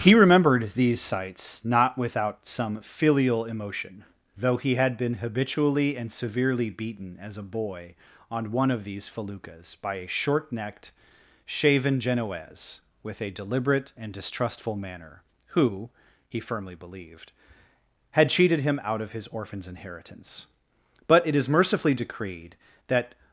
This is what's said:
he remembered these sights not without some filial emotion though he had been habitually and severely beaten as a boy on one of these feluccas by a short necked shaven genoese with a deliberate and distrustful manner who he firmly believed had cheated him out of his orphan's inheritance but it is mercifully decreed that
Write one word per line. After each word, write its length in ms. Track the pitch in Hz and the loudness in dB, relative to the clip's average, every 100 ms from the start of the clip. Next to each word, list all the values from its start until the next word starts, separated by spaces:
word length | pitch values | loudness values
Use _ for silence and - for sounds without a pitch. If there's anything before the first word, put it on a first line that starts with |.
he 140 | 180 | 10
remembered 580 | 226 190 180 160 123 110 123 | 10 10 8 6 4 0 2
these 240 | 123 117 | 2 2
sights 600 | - 98 95 92 - - | 0 -2 -6 -8 -8 -6
not 340 | 113 120 127 127 | 0 2 2 0
without 400 | 120 117 107 - | -4 -2 -2 -4
some 360 | - - 113 107 | -6 -4 -4 -6
filial 640 | - - 156 139 127 117 | -10 2 4 4 4 2
emotion 600 | 113 113 104 - 98 95 - _ _ 95 | -2 -6 -6 -8 -10 -16 -20 _ _ -2
though 180 | 127 | 0
he 220 | 123 139 123 | 0 0 2
had 200 | 131 113 | 0 0
been 180 | 123 | -4
habitually 840 | 110 120 110 135 - 147 143 143 127 | -2 -4 -2 -2 0 2 2 0 -2
and 160 | 113 | -8
severely 560 | - 120 110 131 123 113 | -6 -4 0 0 0 -2
beaten 500 | 90 113 101 95 87 | -4 -8 -8 -12 -12
as 160 | 101 101 | -12 -12
a 60 | |
boy 520 | 101 110 107 90 85 85 - - _ | -8 -6 -6 -8 -14 -20 -20 -20 _
on 220 | 117 110 | -6 -2
one 180 | 117 131 | 0 2
of 140 | 120 | 0
these 260 | 101 98 - | -4 -8 -8
feluccas 640 | - 101 98 - 82 87 - | -8 -8 -10 -14 -16 -16 -10
by 140 | 101 | -6
a 120 | 98 90 | -6 -6
short 460 | - - 147 151 | -4 0 -2 -2
necked 400 | 117 104 - - _ _ _ _ _ | -6 -6 -10 -20 _ _ _ _ _
shaven 540 | - - 147 139 135 135 | -10 2 4 4 2 0
genoese 800 | 120 123 110 87 78 - - - _ _ | 0 0 -2 -6 -10 -14 -14 -14 _ _
with 180 | 110 104 | -12 -6
a 100 | 104 | -8
deliberate 600 | 95 101 127 127 139 135 - | -8 -4 -2 2 0 -2 -12
and 160 | 110 | -12
distrustful 640 | 98 - - 117 - - 104 | -8 -8 -2 -4 -2 -6 -6
manner 460 | 95 90 80 76 _ _ _ | -8 -12 -16 -20 _ _ _
who 400 | 180 127 98 117 _ _ _ _ | 2 2 0 -12 _ _ _ _
he 100 | 117 | -10
firmly 360 | - 110 92 | -6 -6 -6
believed 580 | 85 87 95 82 82 - _ _ - _ _ _ _ _ | -14 -14 -14 -16 -20 -20 _ _ -20 _ _ _ _ _
had 160 | 156 151 | 4 4
cheated 320 | - 180 165 | 6 4 4
him 200 | 139 143 | 0 -2
out 160 | 104 110 | -2 -4
of 100 | 107 | -4
his 160 | 113 104 | -8 -10
orphan's 400 | 113 104 101 92 | -10 -8 -10 -10
inheritance 800 | 90 98 87 - - - - - _ _ _ _ _ - | -12 -12 -14 -16 -18 -14 -14 -16 _ _ _ _ _ 6
but 180 | 165 165 | 6 6
it 80 | |
is 140 | 143 123 | 0 4
mercifully 440 | 151 185 196 156 | 2 4 2 2
decreed 640 | 127 117 - 101 85 85 - _ _ - | 0 -4 -6 -8 -10 -16 -20 _ _ 0
that 280 | 123 120 _ _ | 0 0 _ _